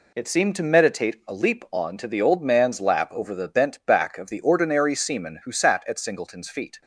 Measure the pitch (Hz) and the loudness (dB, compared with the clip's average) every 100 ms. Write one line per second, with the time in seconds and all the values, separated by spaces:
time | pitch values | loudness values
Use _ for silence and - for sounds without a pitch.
0 | _ - 120 170 202 190 156 160 156 - | _ -10 -4 0 0 -2 4 6 6 2
1 | 113 - - 98 185 240 - 92 82 98 | -4 -4 -12 -2 -2 -2 -4 -4 -4 -6
2 | 117 104 113 180 139 120 123 107 98 82 | -6 0 2 2 2 4 4 2 0 0
3 | 82 120 104 92 87 123 143 - - 98 | 0 -4 -8 -6 -2 0 0 -2 2 2
4 | 82 - 95 104 135 170 165 147 147 135 | 2 -8 -10 -2 0 2 2 0 0 -2
5 | - 127 82 78 - - 156 95 - 113 | -4 -6 -8 -12 -10 0 2 2 -4 -6
6 | - 92 87 90 87 - 110 - | -8 -10 -12 -14 -12 -10 -12 -14